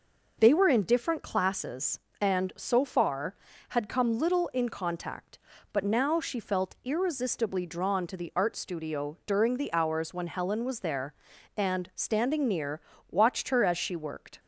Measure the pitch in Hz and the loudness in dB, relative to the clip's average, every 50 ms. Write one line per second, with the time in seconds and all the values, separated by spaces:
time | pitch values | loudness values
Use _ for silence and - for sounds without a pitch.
0 | _ _ _ _ _ _ _ - 226 233 294 339 392 359 269 220 185 - 233 240 | _ _ _ _ _ _ _ 6 6 8 8 8 6 6 6 4 4 2 0 0
1 | - - 330 - - - - 190 185 190 190 - - 143 120 131 - - - - | 2 -2 -4 -4 -6 -4 -2 0 0 0 -2 -4 -8 -8 -8 -6 -6 -6 -6 -8
2 | _ _ _ _ 208 196 190 185 185 185 - - - - 247 247 277 - - 269 | _ _ _ _ 0 2 2 2 0 -2 -6 -10 -4 2 2 2 2 2 2 2
3 | 214 156 135 135 143 180 - _ _ - - - - _ - 247 208 - - 254 | 2 2 0 -4 -6 -8 -8 _ _ -20 -20 -20 -18 _ -2 -2 -2 0 0 0
4 | 247 233 226 226 302 349 359 359 349 - - 254 240 226 - - 190 170 170 170 | 2 2 2 0 0 2 2 2 0 0 -2 -2 -2 -2 -4 -4 -4 -4 -4 -4
5 | - 143 - - _ _ - _ _ - - - - _ - 202 - 202 214 233 | -6 -10 -10 -10 _ _ -20 _ _ -20 -20 -20 -20 _ -4 -2 0 2 0 2
6 | 262 294 320 339 - - - 240 - - 208 185 190 - - _ _ 254 285 339 | 2 2 0 -2 -2 -4 -8 -8 -4 -2 0 0 0 -2 -6 _ _ -4 -2 0
7 | 381 359 285 - 247 254 - - 233 196 185 185 180 160 165 170 180 196 202 185 | 0 -2 -2 -2 -4 -4 -2 -2 -2 -2 0 -4 -4 -4 -4 -2 -2 0 0 0
8 | 180 170 - 165 175 - _ - 196 226 - - - - 180 165 160 156 156 147 | -2 -4 -6 -8 -8 -4 _ 0 0 0 -2 -6 -8 -6 -6 -6 -4 -4 -4 -4
9 | 147 147 160 _ _ - 202 202 220 240 254 240 285 - - 170 165 160 160 160 | -4 -6 -8 _ _ -2 2 2 2 2 2 -2 -2 -2 0 0 0 2 0 -2
10 | 165 - - 175 175 165 - 185 180 185 208 220 240 254 254 - - 170 143 135 | -4 -4 -4 -6 -6 -4 -4 -4 -2 -2 -2 -2 -2 -4 -4 -4 -4 -4 -2 -2
11 | 131 147 _ _ _ - - - - _ _ - 202 190 185 185 180 - _ - | -4 -6 _ _ _ -20 -20 -20 -20 _ _ -2 0 0 0 -2 -4 -6 _ -10
12 | - - 220 208 233 269 302 302 285 240 196 165 147 143 147 156 _ - - - | -4 0 0 0 2 0 0 0 0 0 0 0 -2 -4 -6 -6 _ -20 -20 -20
13 | _ _ - 180 214 247 - - - - 269 247 220 180 175 - - - 180 165 | _ _ 4 4 4 4 4 0 -4 0 2 2 4 2 2 0 -4 -6 -6 -6
14 | 151 147 - - _ - - - _ | -6 -6 -8 -10 _ -20 -20 -20 _